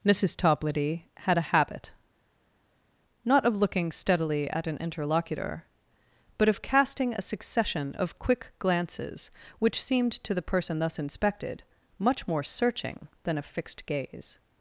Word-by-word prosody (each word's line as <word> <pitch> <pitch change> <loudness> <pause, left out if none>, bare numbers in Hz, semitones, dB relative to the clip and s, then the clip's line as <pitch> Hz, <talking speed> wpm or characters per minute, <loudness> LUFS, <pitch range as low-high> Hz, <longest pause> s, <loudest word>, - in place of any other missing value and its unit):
Missus 205 -2 +7
Toplady 155 -1 +1 0.2
had 180 -2 +4
a 170 - -1
habit, - - +2 1.3
not 270 0 +5
of 235 -3 +4
looking 185 -5 +1
steadily 155 -5 +1
at 165 +1 -3
an 155 - -3
interlocutor, 165 0 -3 0.7
but 215 - +4
of 215 - +3
casting 270 -3 +2
a 195 - -3
succession 180 - -1
of 180 -3 -3
quick 250 -3 0
glances, 175 -3 -1 0.3
which 225 0 +3
seemed 250 -2 +3
to 205 -2 -2
the 180 - -1
person 170 -3 -1
thus 160 0 0
inspected 200 +8 -2 0.4
much 245 +4 +1
more 155 -4 0
searching 240 -3 0 0.2
than 165 -3 -1
a - - -4
fixed 165 +3 -7
gaze. 145 -4 -5
175 Hz, 140 wpm, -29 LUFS, 160-215 Hz, 1.3 s, Missus